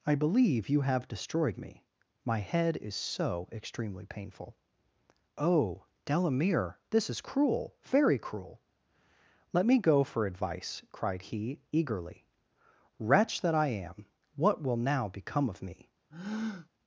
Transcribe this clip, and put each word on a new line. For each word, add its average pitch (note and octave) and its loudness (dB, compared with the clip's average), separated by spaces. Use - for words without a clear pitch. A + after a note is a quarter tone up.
I D3+ 2
believe D3+ 2
you C#3+ 4
have C3 0
destroyed B2 -2
me; - -14
my A#2 0
head E3 0
is - -6
so F#2 -4
extremely G#2 -6
painful. G2 -12
Oh! C#3+ 2
Delamere C#3+ 0
this G#3+ 2
is A2+ -6
cruel! G#3 0
very B3+ 4
cruel!' F2+ -10
'Let F3+ 2
me B3+ 6
go D3 6
for A2+ -2
advice,' F2+ -4
cried F#2+ -4
he, A#2 -6
eagerly. A2+ -2
'Wretch C#3 2
that E3 2
I D#3 2
am, G2+ -6
what D#3+ 2
will B2+ 0
now A#2+ 0
become A2+ -2
of F#2+ -8
me!' - -10